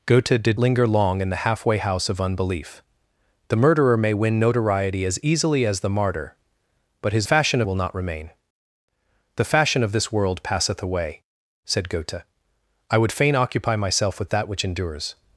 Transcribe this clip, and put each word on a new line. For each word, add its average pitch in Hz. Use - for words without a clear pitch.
Goethe 123
did 107
linger 123
long 101
in 95
the 90
halfway 113
house 95
of 95
unbelief; 92
the -
murderer 131
may 110
win 110
notoriety 101
as 92
easily 151
as 101
the 101
martyr, 95
but 104
his 107
fashion 143
will 95
not 92
remain. 82
"The 113
fashion 143
of 104
this 110
world 98
passeth -
away," 87
said 92
Goethe, 85
"I 113
would 110
fain 143
occupy 123
myself 101
with 98
that 107
which 101
endures." 87